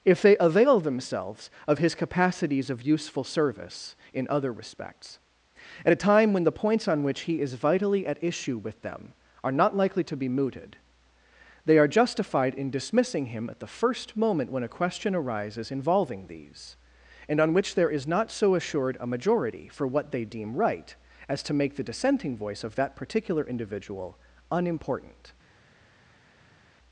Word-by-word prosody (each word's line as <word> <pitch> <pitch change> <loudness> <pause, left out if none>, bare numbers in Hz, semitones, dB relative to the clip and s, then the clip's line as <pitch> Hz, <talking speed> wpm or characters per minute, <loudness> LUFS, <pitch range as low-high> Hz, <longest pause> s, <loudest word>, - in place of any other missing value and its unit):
If 185 +1 +5
they 205 -1 +10
avail 205 - +7
themselves 125 - -5 0.2
of 150 -1 +4
his 165 +1 +2
capacities 170 -6 0
of 120 -3 -7
useful 150 0 -1
service 145 -2 -3 0.2
in 130 -1 -4
other 140 -2 0
respects 110 -1 -14 0.7
at 170 - +8
a 175 +1 +3
time 210 +1 +7
when 180 -3 +2
the 155 - +4
points 220 0 0
on 155 -5 +2
which 135 -1 -2
he 165 -3 -3
is 140 -3 -3
vitally 190 - +1
at 145 +2 -5
issue 170 -6 -3
with 110 0 -11
them - - -12 0.3
are 130 - -1
not 180 +9 +3
likely 190 -3 +1
to 155 - -7
be 135 -2 -4
mooted, 130 0 -4 0.9
they 155 0 +7
are 150 -1 +7
justified 210 - +2
in 135 -1 -5
dismissing 155 - 0
him 115 0 -8
at - - -15
the - - -12
first 240 0 -2
moment 220 -7 0
when 130 -2 -3
a 115 - -6
question 180 - -2
arises 110 -5 -5
involving 135 - -1
these, 75 -6 -17 0.5
and 150 +1 +1
on 160 +1 +4
which 195 +3 +1
there 175 -4 +3
is 145 -2 -4
not 220 +7 0
so 200 -4 +3
assured 135 -6 -2
a 120 - -7
majority 165 - -1
for 145 -2 -4
what 145 +2 -2
they 120 -4 -3
deem 110 0 -10
right - - -1 0.3
as 140 0 -4
to 155 - -5
make 140 -1 0
the - - -5
dissenting 255 - -1
voice 105 0 -8
of 110 -2 -9
that 135 +1 -1
particular 190 -2 -3
individual 100 -6 -9 0.3
unimportant. 170 -1 -4
150 Hz, 170 wpm, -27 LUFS, 130-180 Hz, 0.9 s, they